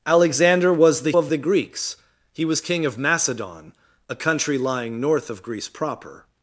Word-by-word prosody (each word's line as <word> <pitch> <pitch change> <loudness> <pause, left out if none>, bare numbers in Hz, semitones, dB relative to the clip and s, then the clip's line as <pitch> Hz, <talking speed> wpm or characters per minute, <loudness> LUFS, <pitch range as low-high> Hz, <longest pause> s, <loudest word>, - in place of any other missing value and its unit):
Alexander 175 +2 +5
was 160 -1 +4
the 155 - 0
of 170 -1 +2
the 160 - 0
Greeks. 140 - -2 0.4
He 160 - -4
was 160 -1 0
King 175 -3 -2
of 135 - -4
Macedon, 130 - -1 0.4
a - - -6
country 150 -3 0
lying 125 -3 -4
north 150 -1 -1
of 105 -5 -10
Greece 115 -3 -9
proper. - - -9
155 Hz, 170 wpm, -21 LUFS, 125-165 Hz, 0.4 s, Alexander